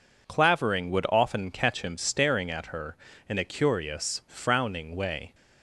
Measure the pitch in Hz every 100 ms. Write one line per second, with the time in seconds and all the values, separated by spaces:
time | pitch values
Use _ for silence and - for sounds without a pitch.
0 | _ _ - - 160 175 117 95 87 95
1 | 95 110 117 107 92 - 123 - 90 85
2 | - - 143 117 87 82 - 82 76 -
3 | - - - 104 90 - 147 104 76 76
4 | - - _ - - 123 120 90 78 87
5 | 98 76 - _ _ _